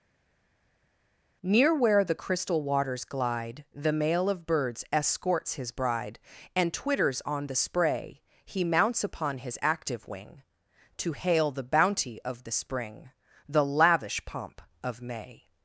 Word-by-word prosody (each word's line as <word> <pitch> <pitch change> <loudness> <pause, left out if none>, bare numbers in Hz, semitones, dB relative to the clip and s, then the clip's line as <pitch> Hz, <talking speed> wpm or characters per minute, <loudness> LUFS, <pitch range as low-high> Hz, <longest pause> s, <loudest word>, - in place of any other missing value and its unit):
Near 235 - +6
where 215 -8 +5
the 170 -3 0
crystal 180 -1 -1
waters 140 -3 -1
glide 120 0 -4
The 150 +2 0
male 165 +5 +1
of 185 -4 -2
birds 140 -8 -1
escorts 165 +3 +1
his 125 -5 -6
bride, 120 -4 -3 0.4
And 175 -2 +2
twitters 275 - +1
on 145 -1 -4
the 135 - -7
spray; 155 +2 0 0.2
He 190 - -3
mounts 175 +7 +3
upon 150 -9 -3
his 125 -1 -7
active 150 -6 -1
wing, 100 +7 -13 0.6
To 170 - -2
hail 160 -1 +2
the 135 0 -6
bounty 145 - +2
of 125 0 -7
the 115 - -11
spring, 120 0 -4 0.4
The 150 0 +4
lavish 150 -4 +4
pomp - - -9 0.2
of 125 -2 -5
May. 120 -3 -10
145 Hz, 140 wpm, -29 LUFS, 125-170 Hz, 0.6 s, Near